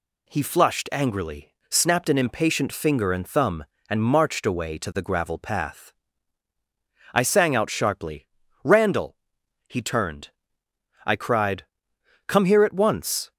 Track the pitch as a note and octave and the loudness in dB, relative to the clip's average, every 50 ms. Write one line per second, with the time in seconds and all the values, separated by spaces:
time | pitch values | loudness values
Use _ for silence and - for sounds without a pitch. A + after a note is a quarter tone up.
0 | _ _ _ _ _ _ - D#3 C3 - - F3 E3+ B2 - - - - - C#3 | _ _ _ _ _ _ -4 -4 -4 -2 2 2 2 4 2 -4 -8 -6 -4 -2
1 | C#3+ B2+ G2+ G2 F2 D#2+ D2+ D2+ - _ _ _ _ _ - - - E3 F3 F3 | -2 0 0 -2 -4 -6 -8 -12 -14 _ _ _ _ _ -2 0 2 2 0 0
2 | - - C#3+ C3+ B2+ A#2 - - D#3+ D#3+ - - C#3+ - - - - D#3 D3 B2 | 2 0 2 2 0 -2 -2 0 0 0 0 0 -2 -4 -4 -2 0 0 0 2
3 | G#2 F#2+ F2+ F#2 F2+ - - D3+ C3+ G#2+ E2+ D#2 D2 _ _ _ _ _ G#2 G#2+ | 0 0 -2 -2 -4 -2 0 0 0 0 -2 -6 -10 _ _ _ _ _ -2 0
4 | A2 A#2 C#3 D#3 D#3 D3+ - - - A2 F#2 E2+ E2 D#2+ D#2 E2 - - F2 G2 | 0 2 4 2 2 0 -2 -4 -4 -2 -2 -2 -4 -6 -8 -8 -10 -8 -8 -8
5 | F2 G2+ F#2 E2+ E2 D#2 E2 D#2+ - - A2 F#2+ D#2 C#2+ - - - - _ _ | -4 -2 -4 -4 -2 -4 -6 -10 -6 -4 -4 -4 -4 -4 -8 -16 -20 -20 _ _
6 | _ _ _ _ _ _ _ _ _ _ _ _ _ _ _ _ _ _ _ _ | _ _ _ _ _ _ _ _ _ _ _ _ _ _ _ _ _ _ _ _
7 | _ - - A#2 B2+ - - G#3 F3 D#3+ C3+ A#2 G#2+ - - - B2 G#2 G2 _ | _ -2 -2 0 0 2 4 4 4 4 2 0 0 -2 -2 -2 -2 -2 -2 _
8 | - D#2+ D2+ C#2+ _ _ _ _ _ _ _ _ _ C3+ F#3+ A3 A3 G#3 D3 A2+ | -8 -10 -10 -10 _ _ _ _ _ _ _ _ _ 4 6 6 6 4 2 0
9 | D#2+ C2+ _ _ _ _ _ _ _ _ _ _ _ _ - B2 A2+ - - A#2 | -4 -4 _ _ _ _ _ _ _ _ _ _ _ _ -6 -6 -4 -2 -2 0
10 | G2+ E2 D2 C#2+ C#2+ - _ _ _ _ _ _ _ _ _ _ _ _ _ _ | -2 -2 -6 -10 -16 -20 _ _ _ _ _ _ _ _ _ _ _ _ _ _
11 | - - G#2+ - - - B2 A2 G#2 G2+ G2 F#2 - _ _ _ _ _ _ _ | -4 -4 -2 -2 0 -2 0 0 2 0 -2 -4 -8 _ _ _ _ _ _ _
12 | _ _ _ _ _ - - G3+ G3+ F3 G#3 G#3 G#3 G#3 - F3+ G#3 G#3+ C#3 - | _ _ _ _ _ 0 2 2 4 6 6 6 6 4 2 0 0 0 0 -2
13 | - - - - - - _ | -4 -6 -6 -6 -8 -10 _